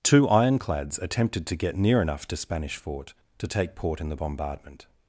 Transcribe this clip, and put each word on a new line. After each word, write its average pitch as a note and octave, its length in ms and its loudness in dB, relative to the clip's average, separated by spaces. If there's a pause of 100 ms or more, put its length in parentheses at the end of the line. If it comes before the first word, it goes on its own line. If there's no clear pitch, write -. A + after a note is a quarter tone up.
Two C#3+ 240 6
ironclads G#2 720 2
attempted G2 480 -2
to - 80 -4
get E2 200 -2
near G#2+ 260 4
enough D2+ 260 -2
to - 80 -4
Spanish D#2 400 -6
Fort C#2 380 -12 (240)
to G2 100 -6
take F#2 280 -2
port D#2+ 260 -4
in D#2 80 -4
the D#2 60 -4
bombardment. C#2+ 720 -8 (220)